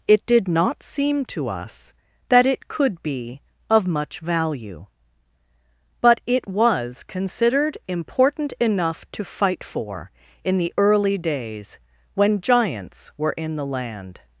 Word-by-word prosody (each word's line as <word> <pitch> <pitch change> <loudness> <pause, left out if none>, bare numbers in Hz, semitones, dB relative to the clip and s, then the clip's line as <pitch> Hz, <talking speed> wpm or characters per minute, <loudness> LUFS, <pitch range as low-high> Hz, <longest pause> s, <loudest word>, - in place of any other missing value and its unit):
It 210 -1 +6
did 235 -5 +4
not 170 - +1
seem 285 -1 0
to - - -4
us - - -8 0.4
that 250 0 +8
it 265 0 0
could 265 - -1
be 130 -3 -6 0.3
of 220 -4 +5
much 150 -4 -3
value, 150 - -3 1.1
but 235 -1 +7
it 250 -1 0
was 190 - +1
considered 235 +10 0
important 260 - 0
enough 185 -8 0
to 210 - -4
fight 185 -1 -1
for 100 -5 -8 0.3
in 185 0 +1
the 170 -2 -1
early 200 -1 +4
days 120 - -5 0.4
"when 205 0 +3
giants 190 - 0
were 155 +1 -1
in 160 -1 -5
the 145 -2 -4
land." 115 - -7
185 Hz, 135 wpm, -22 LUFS, 145-235 Hz, 1.1 s, that